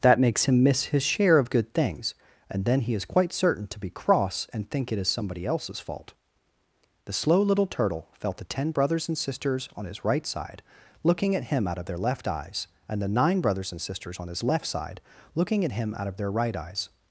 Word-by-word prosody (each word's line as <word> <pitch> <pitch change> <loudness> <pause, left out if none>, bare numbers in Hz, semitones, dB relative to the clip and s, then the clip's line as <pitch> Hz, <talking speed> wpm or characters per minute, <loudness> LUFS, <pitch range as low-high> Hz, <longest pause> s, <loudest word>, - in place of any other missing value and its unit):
That 125 0 +8
makes 120 -4 +5
him 130 -2 +6
miss 140 +1 +5
his 145 -3 +1
share 165 +2 +6
of 125 -4 +2
good 115 -2 +1
things, - - 0 0.3
and 95 0 -3
then 130 +3 +3
he 120 0 -1
is 100 -4 -2
quite 180 - +2
certain 140 - +1
to 100 +2 -10
be 95 - -6
cross - - +2
and 105 -2 -6
think 130 -4 -3
it 110 - -1
is 95 - -3
somebody 95 -5 -1
else's - - -3
fault." - - -10 0.9
The - - -9
Slow 170 +5 +4
Little 200 0 +4
Turtle 100 - -2
felt - - -5
the - - -11
ten 145 +4 -2
brothers 160 +2 +1
and 165 -1 -2
sisters 135 -3 -2
on 105 - -8
his 100 +3 -10
right - - +1
side - - -6 0.4
looking 175 +4 +3
at - - -2
him 130 -10 0
out 90 +1 -4
of 90 - -8
their 90 -2 -6
left 125 +7 -2
eyes, - - -4 0.2
and 105 -1 -3
the 100 - -1
nine 155 - +3
brothers 95 - 0
and 85 -1 -9
sisters 95 -2 -7
on 90 - -8
his 85 0 -5
left - - +1
side - - -5 0.3
looking 185 +4 +1
at - - -1
him 110 +1 -3
out 100 - -4
of 95 -1 -7
their 100 -1 -3
right 115 +2 0
eyes. 85 +4 -5
120 Hz, 230 wpm, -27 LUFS, 100-150 Hz, 0.9 s, That